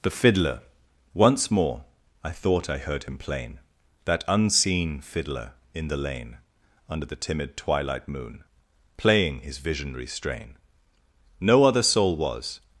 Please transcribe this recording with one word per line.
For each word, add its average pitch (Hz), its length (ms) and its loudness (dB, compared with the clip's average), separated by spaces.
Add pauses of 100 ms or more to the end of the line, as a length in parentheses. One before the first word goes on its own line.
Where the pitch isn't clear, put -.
THE - 60 2
FIDDLER 92 540 4 (500)
Once 123 380 4
more 78 340 0 (380)
I 78 80 -6
thought 90 400 0
I 69 80 -4
heard 71 240 -6
him 65 160 -12
plain, 65 400 -8 (460)
That 85 220 -2
unseen 92 720 2
fiddler 67 520 -8 (240)
in 80 140 -6
the 71 80 -2
lane, 62 400 -8 (520)
Under 78 160 -4
the - 100 -10
timid 73 400 -6
twilight 69 520 -2
moon, 64 360 -12 (540)
Playing 95 440 2
his 69 180 -12
visionary 69 480 -6
strain. 62 500 -10 (840)
No 120 260 6
other 123 180 4
soul 95 320 4
was 65 460 -6 (200)